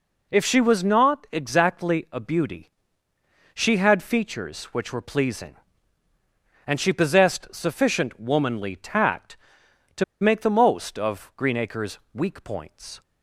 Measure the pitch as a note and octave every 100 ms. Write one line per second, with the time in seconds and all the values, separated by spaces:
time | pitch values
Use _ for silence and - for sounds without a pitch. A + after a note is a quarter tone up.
0 | _ _ _ G3 - B3+ A#3 G#3 F#3+ G#3+
1 | C4+ D4 - D#3+ B2 D3 F3 - F3 E3
2 | - B2+ A2 E3 C3 E2+ - _ _ _
3 | _ _ _ _ _ - - G#3 G3+ G3+
4 | - A#3+ G#3+ - E2 D2+ - A#2+ - B2
5 | - C#3+ C3 G#2+ E2 C2+ _ _ _ _
6 | _ _ _ _ _ _ - C#3+ - F3+
7 | D#3 F#3 F#3 - - - E3+ - C4 -
8 | C3+ - A#2 D3 C3+ A2+ G2 F#2 - G#3+
9 | F3+ E2 _ - _ _ _ _ _ -
10 | F#3+ _ G#3 A3 A3 G#3 A#3+ F2+ - -
11 | G#2+ G2+ - - C3+ A#2+ A#2 A2+ G#2 -
12 | _ G#2+ F3+ - - F#2+ D2+ _ - -
13 | _ _